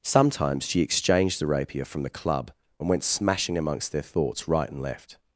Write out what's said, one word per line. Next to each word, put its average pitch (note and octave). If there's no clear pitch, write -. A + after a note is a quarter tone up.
Sometimes D#2
she -
exchanged F#2
the D2+
rapier C#2
from D2
the C2
club C#2+
and E2
went F2+
smashing F#2+
amongst D2+
their D2
thoughts -
right D#2+
and C#2
left. -